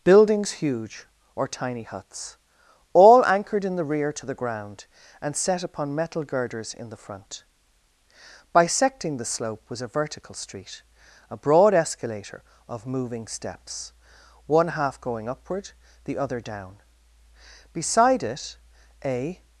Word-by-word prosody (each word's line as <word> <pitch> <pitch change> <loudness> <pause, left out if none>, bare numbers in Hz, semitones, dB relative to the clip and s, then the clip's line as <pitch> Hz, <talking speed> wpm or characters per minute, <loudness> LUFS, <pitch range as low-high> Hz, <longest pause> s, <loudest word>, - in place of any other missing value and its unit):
Buildings 205 +2 +7
huge, 120 -9 -6 0.3
or - - -3
tiny 125 -3 -7
huts; 95 -3 -12 0.5
all 220 +8 +11
anchored 200 +2 +1
in 190 -2 -3
the 175 - -2
rear 150 -1 -2
to - - -11
the 135 -1 -8
ground, 105 -4 -8 0.4
and 145 -1 -6
set 180 +4 0
upon 150 -4 -6
metal 165 +1 -4
girders 120 -6 -6
in 115 0 -15
the 110 - -15
front. 100 -1 -15 1.1
Bisecting 170 - +3
the 120 - -9
slope 110 -1 -6
was 125 - -9
a 125 - -8
vertical 150 +4 -6
street - - -12 0.5
a - - -12
broad 175 +8 +6
escalator 115 - -3 0.2
of 120 +1 -12
moving 120 -4 -6
steps, - - -10 0.5
one 165 +3 +4
half 140 -4 -3
going 115 -2 -7
upward, 180 +9 -9 0.3
the - - -7
other 130 -3 -4
down. 100 -3 -13 0.9
Beside 230 - +3
it, - - -8 0.5
a 135 +7 -5
140 Hz, 135 wpm, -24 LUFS, 115-175 Hz, 1.1 s, all